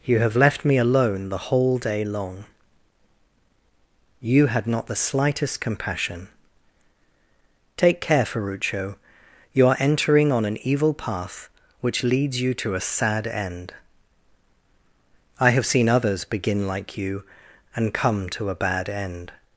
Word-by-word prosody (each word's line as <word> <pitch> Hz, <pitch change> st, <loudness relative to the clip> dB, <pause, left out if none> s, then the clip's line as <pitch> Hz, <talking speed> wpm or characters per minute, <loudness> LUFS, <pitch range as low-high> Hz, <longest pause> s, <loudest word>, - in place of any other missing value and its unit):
You 120 Hz, -3 st, +2 dB
have 115 Hz, 0 st, +1 dB
left 140 Hz, +4 st, +4 dB
me 140 Hz, -2 st, +4 dB
alone 120 Hz, -6 st, +2 dB
the 95 Hz, -, -4 dB
whole 130 Hz, +4 st, +1 dB
day 105 Hz, -3 st, -3 dB
long. 100 Hz, -2 st, -7 dB, 1.7 s
You 140 Hz, +6 st, +4 dB
had 115 Hz, -3 st, -2 dB
not 115 Hz, 0 st, -2 dB
the -, -, -6 dB
slightest 145 Hz, 0 st, 0 dB
compassion. 95 Hz, -5 st, -5 dB, 1.5 s
Take 175 Hz, 0 st, +4 dB
care, 150 Hz, -7 st, +3 dB
Ferruccio! 100 Hz, -2 st, -4 dB, 0.6 s
You 130 Hz, -1 st, +6 dB
are 130 Hz, -, +3 dB
entering 150 Hz, +1 st, +4 dB
on 115 Hz, -3 st, +1 dB
an 105 Hz, +1 st, -3 dB
evil 145 Hz, +4 st, +1 dB
path 95 Hz, -9 st, -8 dB, 0.3 s
which 125 Hz, +1 st, -1 dB
leads 130 Hz, +1 st, 0 dB
you 130 Hz, 0 st, 0 dB
to 110 Hz, -4 st, -3 dB
a 95 Hz, -, -2 dB
sad 110 Hz, +2 st, 0 dB
end. 95 Hz, -5 st, -7 dB, 1.7 s
I 125 Hz, -1 st, +7 dB
have 125 Hz, 0 st, +2 dB
seen 120 Hz, -3 st, +4 dB
others 110 Hz, -8 st, +2 dB
begin 100 Hz, -1 st, -2 dB
like 95 Hz, +3 st, -7 dB
you, 100 Hz, 0 st, -5 dB, 0.5 s
and 110 Hz, -3 st, -2 dB
come 105 Hz, -8 st, 0 dB
to 105 Hz, +1 st, -4 dB
a 95 Hz, -, -6 dB
bad 95 Hz, +1 st, -2 dB
end. 90 Hz, -4 st, -8 dB
115 Hz, 140 wpm, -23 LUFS, 100-130 Hz, 1.7 s, I